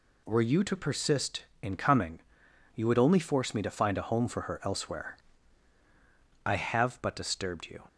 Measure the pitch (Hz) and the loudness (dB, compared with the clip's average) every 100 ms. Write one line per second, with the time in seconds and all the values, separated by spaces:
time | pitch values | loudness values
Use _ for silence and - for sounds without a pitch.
0 | _ _ - 113 113 156 208 185 151 - | _ _ -2 0 4 2 0 -2 -4 -2
1 | - 139 - - - _ 98 95 - 135 | 0 0 -2 -8 -16 _ -8 -2 4 4
2 | 82 82 _ _ - _ _ - 113 120 | 2 -8 _ _ -20 _ _ -4 2 6
3 | 131 190 - 139 123 110 101 - 104 92 | 6 6 4 -2 0 -2 -4 0 0 0
4 | - 113 120 - - 85 98 98 - 80 | 0 0 0 -2 -6 -6 -4 -4 -6 -8
5 | - - _ _ _ _ _ _ _ _ | -10 -16 _ _ _ _ _ _ _ _
6 | _ _ _ _ - 98 - 113 123 - | _ _ _ _ -2 -2 0 0 0 0
7 | 104 - - - 95 85 - 82 - | -6 -4 -6 -4 -4 -6 -10 -16 -18